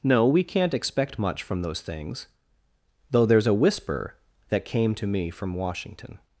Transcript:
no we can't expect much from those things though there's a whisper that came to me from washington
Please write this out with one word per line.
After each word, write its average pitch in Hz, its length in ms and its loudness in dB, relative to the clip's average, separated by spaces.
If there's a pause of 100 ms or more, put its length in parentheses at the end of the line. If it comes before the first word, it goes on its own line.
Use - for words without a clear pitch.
no 123 220 4
we 156 180 4
can't 180 300 -2
expect - 460 -4
much 92 240 -4
from 92 180 -4
those 82 200 -6
things 80 460 -10 (840)
though 120 140 6
there's 110 220 6
a 107 60 4
whisper 101 640 0 (340)
that 104 160 0
came 113 300 0
to 104 120 -6
me 98 220 -2
from 92 240 -8
washington 90 640 -8 (240)